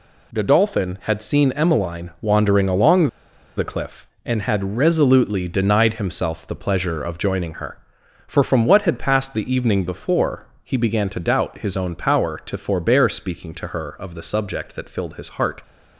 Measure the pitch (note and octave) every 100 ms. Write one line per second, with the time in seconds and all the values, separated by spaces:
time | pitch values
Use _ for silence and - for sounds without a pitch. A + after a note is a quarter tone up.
0 | _ _ _ G#2+ G2 D3 G3+ - F#2 F#2
1 | - G#2 - D3 C#3 C#3+ E3+ C3 F2+ E2+
2 | F2 - G#2 G#2+ G#2 G2+ G2 F#2 B2 F#3
3 | D3 _ _ _ _ - F#2 F#2 D2 -
4 | - _ - A2+ G2 G#2+ G2 G#2+ D#3 D#3+
5 | C3+ C3 G2+ G2+ F2+ G2 F#2+ G#2 A2+ -
6 | G2 - E2+ D#2+ - E2+ - G2 F2+ D#2+
7 | C#2+ E2+ G2 F#2+ E2+ - D2+ - _ _
8 | _ _ - D3 B2+ B2+ A2+ G3+ F#3+ B2
9 | - C3+ - A2+ A2+ B2+ B2 G2 F2+ F2+
10 | - F3 D#2+ - - - _ B2+ A2 G#2+
11 | G2 F#2+ F2 C3 F2+ - G2+ F#2+ F#2 E2
12 | - C#3+ E2+ D#2 - G2+ - F#2+ E2 C3+
13 | A#2+ - - E2+ - G2+ E2+ E2+ D2+ -
14 | F#2 E2+ - G#2+ G#2 E2 - - - -
15 | E2+ - E2+ - G#2+ - - _ _